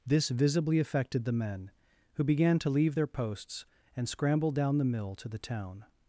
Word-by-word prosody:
This 150 +3 +3
visibly 150 +5 +3
affected 135 -5 -1
the 125 - -1
men, 100 -5 -4 0.4
who 150 - 0
began 165 +3 +4
to 155 - -1
leave 150 +2 +3
their 155 -2 +1
posts 110 -8 -7 0.3
and 120 -2 -3
scramble 150 +4 +1
down 140 0 +1
the 145 - +2
mill 110 -6 -2
to 120 - -11
the 110 -1 -8
town. 105 -3 -9
140 Hz, 185 wpm, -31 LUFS, 115-150 Hz, 0.4 s, began